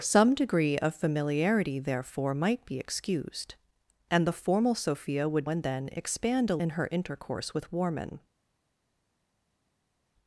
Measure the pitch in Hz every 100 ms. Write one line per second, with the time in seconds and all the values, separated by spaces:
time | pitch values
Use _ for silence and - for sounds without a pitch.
0 | - 208 226 277 269 170 151 147 160 -
1 | 165 147 147 147 170 220 160 135 139 127
2 | 127 - 135 139 180 247 - 131 - -
3 | - 165 - - - - _ _ _ _
4 | _ 170 170 170 - 196 240 226 - 143
5 | - 143 151 151 147 165 139 131 135 -
6 | - - 233 262 226 165 170 156 143 -
7 | 180 143 - 120 - 156 - 170 180 151
8 | - - _ _ _ _ _ _ _ _
9 | _ _ _ _ _ _ _ _ _ _
10 | _ _